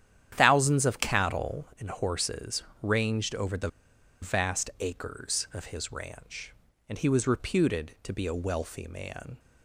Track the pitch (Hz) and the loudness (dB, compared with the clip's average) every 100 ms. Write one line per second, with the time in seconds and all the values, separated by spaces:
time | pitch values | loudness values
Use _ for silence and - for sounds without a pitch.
0 | - - _ - 127 143 135 143 131 - | -20 -20 _ 6 8 8 6 4 2 0
1 | - 107 92 - - - - - 98 - | 0 2 2 0 -4 -6 -10 -10 -10 -4
2 | 95 85 - - - - - - 104 107 | -4 -2 -4 -6 -6 -8 -8 -6 0 2
3 | 110 110 107 - 98 98 - - _ _ | 2 0 -2 -2 -2 -2 -4 -6 _ _
4 | _ _ - 98 92 95 - - 92 87 | _ _ -2 0 0 -2 -6 -6 -6 -6
5 | - - - - - - - 82 - - | -10 -12 -4 -4 -4 -10 -8 -8 -8 -8
6 | 85 - - - - - _ _ - 107 | -10 -12 -14 -14 -14 -20 _ _ -12 -2
7 | 147 131 120 120 - 190 151 95 78 - | 2 4 4 0 2 2 4 2 -6 -12
8 | - 98 90 87 92 85 82 - 85 92 | -8 -4 -2 -2 0 -2 -4 -8 -10 -10
9 | - - - 127 _ _ | -10 -10 -12 -16 _ _